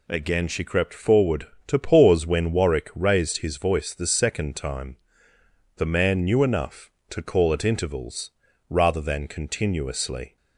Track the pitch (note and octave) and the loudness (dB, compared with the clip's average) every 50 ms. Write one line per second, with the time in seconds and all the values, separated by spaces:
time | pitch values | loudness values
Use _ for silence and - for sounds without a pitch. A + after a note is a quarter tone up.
0 | _ - F#2 E2 D2 E2 E2+ E2+ F2 E2+ - - F2 - - F#2 E2+ - - - | _ -6 -6 -6 -2 -2 -2 -2 -2 -4 -4 -8 -8 -2 0 -2 -2 -2 -6 -8
1 | - - A2 G#2+ G2 E2+ D#2 D2 - - - - _ - - C#3 - - E3 D#3+ | 2 4 4 4 4 2 0 -4 -6 -12 -20 -20 _ -2 -2 -2 2 6 8 8
2 | C#3 G2 F2 E2 D2+ E2 F2 E2+ E2+ E2+ E2 F2+ F#2+ F2+ D#2+ D2+ - - - E2+ | 8 8 6 4 2 0 0 0 0 0 2 2 2 2 2 0 -2 -6 -8 -2
3 | F2+ G2 G2+ F#2 E2 - - - - D#2+ D2 - - F#2+ F#2+ D#2+ - - - - | 0 2 2 2 0 -2 -6 -6 -6 -8 -8 -4 -2 0 0 0 -2 -6 -10 -8
4 | F2 - - - A#2+ A2+ - - D#2 D2 C#2+ - - D2 C#2 C2 C2+ C2+ C2+ _ | -4 -4 0 0 0 -2 -2 -4 -8 -6 -8 -8 -8 -8 -8 -8 -10 -12 -16 _
5 | _ _ _ _ _ _ _ _ _ _ _ _ _ _ _ - E2 D#2+ E2+ E2+ | _ _ _ _ _ _ _ _ _ _ _ _ _ _ _ -6 -4 -2 0 2
6 | F#2 F#2+ F#2+ F#2 F2 F2+ A2 C3 C#3 B2+ A2+ F2 C2 - - - - _ _ _ | 2 2 2 2 0 0 2 2 2 0 0 -2 -4 -6 -10 -20 -20 _ _ _
7 | _ _ - G#2+ - - - F#2+ F2 D#2+ D#2 D2+ - G#2+ A#2 G#2+ F#2 D#2 C#2+ C2 | _ _ -12 -12 -12 -2 2 2 4 4 2 0 0 -2 -2 -2 -4 -6 -6 -10
8 | A#1+ A#1 - - - - _ _ _ _ _ _ _ _ D#2+ F2 E2+ E2+ D#2+ E2 | -10 -10 -12 -12 -14 -14 _ _ _ _ _ _ _ _ 0 2 2 2 2 0
9 | D2 D2+ C#2+ D2 D2 - - - D2+ D2 - - A2 G2+ F#2 D#2+ C#2 C2 B1 - | -4 -4 -4 -4 -6 -8 -8 -8 -8 -8 -6 -4 -2 -2 -2 -2 -4 -6 -6 -6
10 | - - B1+ B1 B1 - _ _ _ _ _ | -8 -8 -8 -10 -10 -14 _ _ _ _ _